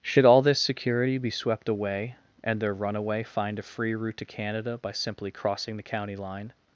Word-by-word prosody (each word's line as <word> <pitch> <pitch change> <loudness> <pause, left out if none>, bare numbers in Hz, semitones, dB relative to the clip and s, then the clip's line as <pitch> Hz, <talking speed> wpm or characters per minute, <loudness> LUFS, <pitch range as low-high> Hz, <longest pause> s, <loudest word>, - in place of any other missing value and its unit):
Should 140 -2 +5
all 125 +2 +11
this 145 0 +5
security 130 -1 +2
be 125 -2 -2
swept 110 0 -2
away, 105 +2 -2 0.3
and 110 -1 0
their 105 -2 0
runaway 105 +2 -2
find 105 -1 -4
a - - -8
free 115 +2 -3
route 110 0 -5
to - - -8
Canada 110 +2 -5
by 95 - -6
simply 100 -1 -4
crossing 100 +3 -3
the 105 - -11
county 105 -2 -5
line? 100 +3 -9
110 Hz, 195 wpm, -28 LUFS, 105-120 Hz, 0.3 s, all